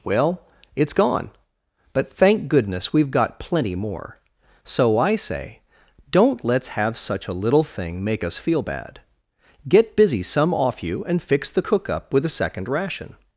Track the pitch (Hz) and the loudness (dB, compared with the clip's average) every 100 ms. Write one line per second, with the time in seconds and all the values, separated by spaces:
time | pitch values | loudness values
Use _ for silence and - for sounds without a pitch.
0 | - 104 151 175 _ _ _ - 147 - | 0 0 0 -2 _ _ _ -2 0 2
1 | 196 - - _ _ _ _ _ _ 135 | 0 0 -6 _ _ _ _ _ _ -4
2 | 135 - 190 214 139 147 101 90 - 156 | -4 2 4 4 2 2 2 -4 0 0
3 | 143 127 113 - - 170 107 90 104 87 | 2 0 0 -4 -4 -2 -2 -4 -6 -8
4 | - - _ _ _ _ - - 120 110 | -12 -18 _ _ _ _ -8 0 2 2
5 | 165 220 - 76 69 - _ _ _ _ | 2 -2 -4 -8 -10 -16 _ _ _ _
6 | _ 175 254 262 117 127 - - 107 117 | _ 4 4 2 0 0 -2 -2 -2 -2
7 | - 98 - 92 107 143 156 - 87 90 | -6 -6 -6 -4 2 2 0 -6 -8 -4
8 | 101 110 85 - - 160 98 69 - - | -4 -4 -4 -6 -4 -4 -4 -8 -10 -20
9 | _ _ _ _ _ _ 135 190 226 - | _ _ _ _ _ _ 4 4 6 4
10 | 208 113 87 147 165 170 131 - 82 98 | 4 4 0 0 0 2 -2 -2 -6 -4
11 | 202 170 - 147 - - - 190 - 78 | -2 -4 0 -2 0 -4 0 -2 0 -6
12 | - 135 156 - 85 - 95 147 190 - | 0 -2 0 -2 -4 -4 -6 -6 -6 -10
13 | - - _ | -12 -18 _